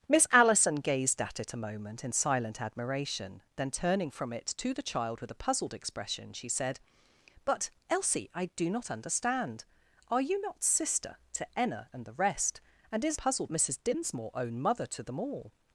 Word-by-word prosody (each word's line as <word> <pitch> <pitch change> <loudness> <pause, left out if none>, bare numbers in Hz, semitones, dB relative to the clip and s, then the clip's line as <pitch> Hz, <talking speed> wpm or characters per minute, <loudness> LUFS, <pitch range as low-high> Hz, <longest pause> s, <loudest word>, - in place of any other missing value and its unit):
Miss 305 +2 +9
Allison 225 -9 +9
gazed 135 -3 +2
at - - -5
it - - -7
a - - -7
moment 105 0 -9
in 130 - -5
silent 125 -3 +1
admiration; 120 -4 -5
then 135 -2 -3
turning 175 +3 0
from 125 -2 -6
it 115 - -4
to 255 +1 -2
the 290 - -7
child 115 - -3
with 120 - -10
a - - -13
puzzled 265 0 0
expression, - - -6
she - - -9
said, - - -1 0.6
"But, - - +1 0.2
Elsie, 365 +3 +2
I 180 +2 -3
do 170 -1 0
not 240 +6 -4
understand; 165 - -1 0.4
are 245 +2 +3
you 385 +9 0
not 390 -3 -8
sister 320 -3 +3 0.2
to - - -5
Enna 245 -2 -1
and 125 -2 -11
the 110 +2 -17
rest, 200 +2 +1 0.3
and 220 +5 -1
is 315 -1 0
puzzled 265 -10 0
Missus 155 -4 +3
Dinsmore 230 - -3
own 120 -2 -4
mother 235 - +1
to - - -8
them - - -7
all?" - - -7
150 Hz, 185 wpm, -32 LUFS, -, 0.6 s, Miss